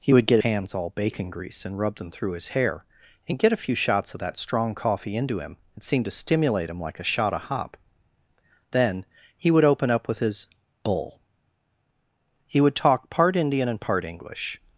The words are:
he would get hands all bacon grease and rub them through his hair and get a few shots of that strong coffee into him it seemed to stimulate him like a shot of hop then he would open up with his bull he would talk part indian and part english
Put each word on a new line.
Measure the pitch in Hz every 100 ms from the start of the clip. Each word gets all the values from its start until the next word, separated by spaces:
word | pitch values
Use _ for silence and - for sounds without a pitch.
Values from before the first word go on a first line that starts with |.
he | -
would | 131 113
get | 117
hands | 117 104 92
all | 98 87
bacon | - 104 - 90
grease | 87 92 - 92
and | 98
rub | 107 -
them | 87
through | - 101
his | 87 -
hair | 135 120 76 _ _ _ _ -
and | 131
get | 220
a | 226
few | - 120
shots | - 101 -
of | -
that | 90 -
strong | - 117 113
coffee | 104 110 98 -
into | 104 131 101
him | 76 - _ -
it |
seemed | - 135 104
to |
stimulate | - - 160 151 104 82
him | 87
like | 82 -
a |
shot | - - 107
of | 85
hop | - 131 - - _ _ _ _ _ _ _ _ _
then | 127 120 92 - _ _ _
he | 170
would | 160 151
open | 139 127
up | 117 -
with | 117
his | 113 101 - _ _ _
bull | 110 90 71 _ _ _ _ _ _ _ _ _ _ _ _ _ _
he | 143
would | 143 -
talk | 151 127 _
part | - 170 180
indian | 147 139 123
and | 110
part | - 95 82
english | 85 - - - - _